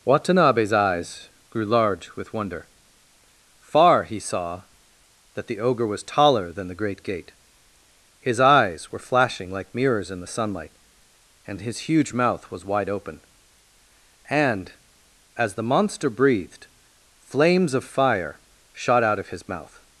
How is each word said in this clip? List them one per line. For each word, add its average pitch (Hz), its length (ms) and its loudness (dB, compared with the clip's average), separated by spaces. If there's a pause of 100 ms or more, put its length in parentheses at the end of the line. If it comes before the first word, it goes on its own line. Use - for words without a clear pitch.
Watanabe's 127 680 4
eyes 92 560 0 (220)
grew 110 140 -2
large 104 500 0
with - 180 -12
wonder, 95 340 -8 (920)
far 151 440 4
he 104 160 -10
saw 90 440 -8 (720)
that 104 100 -8
the 107 140 -6
ogre 117 260 0
was 104 160 -4
taller 123 500 2
than 90 160 -8
the 90 140 -10
great 101 220 -6
gate, 90 300 -10 (840)
his 117 200 -2
eyes 127 520 4
were 107 140 -12
flashing 123 460 0
like 95 240 -10
mirrors 117 340 -2
in 95 100 -10
the 87 140 -14
sunlight, 98 380 -6 (720)
and 98 160 -12
his 110 240 -10
huge 160 280 0
mouth 117 360 -2
was 90 160 -12
wide 98 240 -2
open, 95 320 -8 (1040)
and 123 440 0 (640)
as 113 160 0
the 113 160 -4
monster 165 400 0
breathed, 117 560 0 (540)
flames 165 560 2
of 123 80 -2
fire 107 560 -2 (340)
shot 120 300 2
out 107 160 0
of 92 100 -10
his - 180 -14
mouth. 85 340 -12 (200)